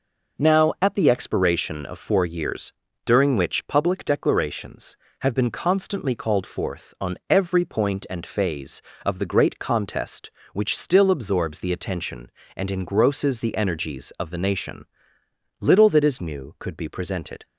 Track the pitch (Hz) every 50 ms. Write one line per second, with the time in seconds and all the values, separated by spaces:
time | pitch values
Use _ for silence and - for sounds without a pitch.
0 | _ _ _ _ _ _ _ - 139 156 156 156 156 156 - _ - 202 _ -
1 | 175 135 123 - - - - 98 92 87 87 82 - - 80 76 71 - 80 -
2 | - - 107 95 90 85 82 82 78 67 - - - - _ _ _ _ _ _
3 | _ - 117 131 139 143 131 104 90 - - - - - - 147 151 175 185 180
4 | - - 143 - - 156 120 92 78 76 - - - 65 - - - - - _
5 | _ _ _ _ - 135 120 131 123 117 - - - 180 190 196 - - - 185
6 | - 139 120 - - 113 107 98 92 - - - 85 69 69 - - - - _
7 | 98 90 90 - _ _ 160 196 185 170 - 180 175 _ - - 104 101 98 95
8 | - - 95 87 80 - - 104 98 90 78 71 67 - - - _ - - -
9 | - 98 92 90 101 85 98 107 139 170 - _ - - 123 110 104 - - -
10 | 60 - - - - - _ _ - - _ 98 104 - - - - - 175 196
11 | 202 190 185 147 110 95 98 90 85 78 78 - - 90 90 - - - 95 87
12 | - - - 60 60 58 _ _ - _ _ - 98 95 98 92 92 82 98 104
13 | 117 139 139 - - 143 127 - - 113 - 101 107 95 85 80 - 80 71 65
14 | - - - - 90 80 80 85 90 98 98 92 - - 50 50 - _ _ _
15 | _ _ _ _ _ _ _ _ _ _ _ _ 101 120 175 208 214 214 156 151
16 | 143 151 135 - 92 80 76 69 65 69 - _ - 92 80 - 82 76 - -
17 | 90 - 95 87 76 - - - - _ _